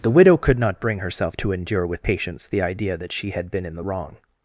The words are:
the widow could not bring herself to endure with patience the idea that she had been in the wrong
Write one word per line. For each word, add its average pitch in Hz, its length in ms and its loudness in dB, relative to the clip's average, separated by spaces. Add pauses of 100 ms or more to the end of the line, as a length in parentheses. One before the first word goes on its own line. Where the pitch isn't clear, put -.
the 117 80 0
widow 175 260 8
could 135 220 2
not 113 220 -2
bring 110 200 -2
herself 90 380 -4
to 101 140 -2
endure 90 340 -2
with 87 200 -6
patience 90 440 -4
the 98 160 -2
idea 95 340 -4
that 87 140 -12
she 101 200 -6
had 90 200 -6
been 90 160 -4
in 80 80 -10
the 85 80 -10
wrong 87 380 -8 (260)